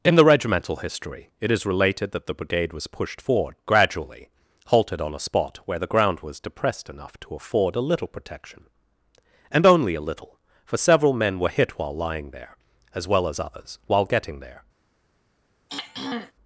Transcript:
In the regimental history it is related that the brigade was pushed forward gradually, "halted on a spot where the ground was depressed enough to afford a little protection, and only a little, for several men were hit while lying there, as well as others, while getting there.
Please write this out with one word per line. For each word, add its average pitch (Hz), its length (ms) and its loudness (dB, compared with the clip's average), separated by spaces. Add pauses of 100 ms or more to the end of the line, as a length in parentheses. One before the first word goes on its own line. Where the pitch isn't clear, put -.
In 175 120 6
the 160 100 10
regimental 110 520 2
history 71 520 -10 (100)
it 110 120 -2
is 107 120 0
related 98 480 0
that - 140 -8
the - 80 -6
brigade 82 400 -4
was 78 140 -10
pushed - 340 -8
forward 95 320 -2 (140)
gradually, 85 640 2 (360)
"halted 104 340 2
on 76 140 -4
a 73 60 -10
spot - 460 -2
where 90 120 -4
the 87 160 -4
ground 104 280 2
was 76 180 -14
depressed - 500 -6
enough 71 300 -18
to - 160 -12
afford 92 400 0
a 123 120 -2
little 160 200 -4
protection, - 580 -16 (840)
and 156 120 2
only 165 300 6
a 76 140 -6
little, - 320 -10 (260)
for - 120 -4
several 151 360 4
men 107 240 0
were 87 160 -2
hit - 240 0
while 73 180 -6
lying 78 360 -6
there, 62 260 -18 (380)
as 87 120 -6
well 92 200 2
as 76 120 -6
others, - 460 -12
while 101 200 2
getting 95 340 -4
there. 64 240 -20 (1800)